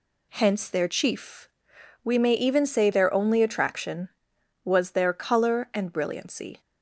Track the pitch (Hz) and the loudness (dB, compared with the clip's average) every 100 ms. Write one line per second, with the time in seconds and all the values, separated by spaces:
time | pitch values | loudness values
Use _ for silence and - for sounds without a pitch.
0 | _ _ _ - 214 202 - 185 175 - | _ _ _ 2 2 2 -4 -2 -2 0
1 | 269 208 - - - _ _ - - _ | -2 -2 -12 -20 -20 _ _ -20 -20 _
2 | 233 240 240 233 254 277 285 - 208 196 | 0 2 4 2 2 2 0 2 2 4
3 | 185 196 214 226 220 202 139 - - 160 | 2 2 2 2 2 0 -4 -4 -8 -8
4 | 185 _ _ _ _ _ - 185 180 190 | -10 _ _ _ _ _ 0 0 2 -2
5 | 180 180 - 233 233 233 - 214 185 160 | -2 -2 0 0 2 -2 -4 -6 -6 -4
6 | 143 - - - - - _ _ | -4 -6 -12 -14 -14 -14 _ _